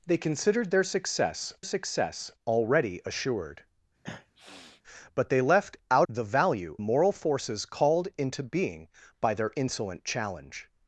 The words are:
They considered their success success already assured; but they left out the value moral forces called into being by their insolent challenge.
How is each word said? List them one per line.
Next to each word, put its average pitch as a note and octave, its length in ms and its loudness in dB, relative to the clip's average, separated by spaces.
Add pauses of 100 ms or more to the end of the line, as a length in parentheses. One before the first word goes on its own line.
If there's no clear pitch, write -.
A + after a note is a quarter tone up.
They E3+ 100 2
considered F#3 540 0
their F#3+ 120 4
success - 800 -2
success - 680 -4 (160)
already A#2 580 2
assured; F#2 600 -6 (1500)
but B2+ 140 0
they C3 100 6
left D#3+ 360 4 (140)
out C#3 200 6
the A2+ 160 -4
value G#2+ 560 0
moral B2+ 300 4
forces C3+ 560 -2
called E3 400 2 (100)
into C3+ 280 -4
being A2+ 420 -4 (320)
by A2+ 140 2
their G#2+ 240 -2
insolent A#2 480 -4
challenge. F2+ 640 -8 (180)